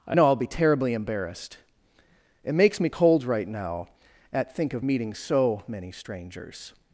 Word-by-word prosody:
I - - -2
know 170 - +7
I'll 140 -1 +6
be 125 -2 -4
terribly 145 -7 +2
embarrassed. 105 -3 -7 0.8
It 140 - -4
makes 205 +3 +5
me 165 - +2
cold 165 -4 +4
right 115 -5 -2
now 95 -5 -8 0.4
at - - -4
think 155 -5 -3
of 125 +1 -5
meeting 120 -6 -2
so 130 -9 0
many 95 -6 -10
strangers." 90 -1 -14
125 Hz, 165 wpm, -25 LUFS, 105-150 Hz, 0.8 s, know